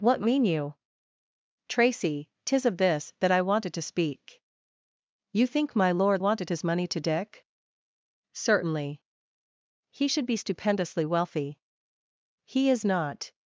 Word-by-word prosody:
What 245 +4 +4
mean 245 +5 +3
you?" 150 -6 -1 1.0
"Tracy, 205 -12 +1
'tis 270 -1 +1
of 235 -7 +2
this 170 -6 +1
that 185 -1 +3
I 185 0 +5
wanted 195 0 0
to 165 - -4
speak! 165 - -4 0.9
You 225 +5 +3
think 295 +2 -2
my 190 -4 +4
lord 195 +1 +2
wanted 195 -1 0
his 170 -1 -3
money 175 +1 0
to 165 - -3
Dick?" 165 +6 -3 0.9
"Certainly. 160 - 0 0.9
He 280 0 -1
should 280 -2 +1
be 240 -2 0
stupendously 190 -5 -1
wealthy." 155 -4 -2 0.9
"He 270 0 +1
is 250 -4 +2
not!" 175 -8 -2
185 Hz, 135 wpm, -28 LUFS, 165-230 Hz, 1.0 s, I